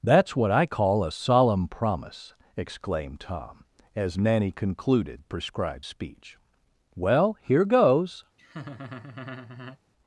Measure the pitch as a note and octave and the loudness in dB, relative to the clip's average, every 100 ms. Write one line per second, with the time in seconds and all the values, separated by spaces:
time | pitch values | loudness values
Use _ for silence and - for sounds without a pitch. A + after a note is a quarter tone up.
0 | A2 D#3+ F#3+ C3+ G#2+ A2+ E3+ - G2 G#2 | 6 4 4 0 2 2 2 2 2 2
1 | E2 - - B2 B2+ G2 F2+ - A2 F#2 | 0 -4 2 4 6 2 -2 -2 -2 -2
2 | G#2 - - _ _ - F2+ - - E2 | -8 -18 -20 _ _ -10 -10 -10 -6 -6
3 | C#2+ C#2+ - E2+ A1+ - _ _ _ A2 | -6 -12 -10 -10 -10 -18 _ _ _ -6
4 | F#2+ F2 G#2+ A2+ G2 - G2+ F2 - B2+ | -4 0 2 2 0 -2 -6 -4 0 0
5 | E2 - _ F2 - - E2 C2+ - - | 0 -10 _ -8 -8 -6 -6 -6 -14 -12
6 | D#2+ - - - _ _ _ _ _ - | -12 -12 -20 -20 _ _ _ _ _ -4
7 | F2+ C3 G3+ G#3 - C3+ G3+ B3 E3 C#3 | 2 4 2 -2 0 2 4 6 6 4
8 | F3+ - _ _ _ D#3+ D3 C3+ C3 B2+ | 0 -10 _ _ _ -16 -14 -14 -14 -14
9 | C#3 C3 B2+ B2+ A#2+ B2 B2+ C3 _ _ | -14 -14 -14 -14 -16 -16 -18 -20 _ _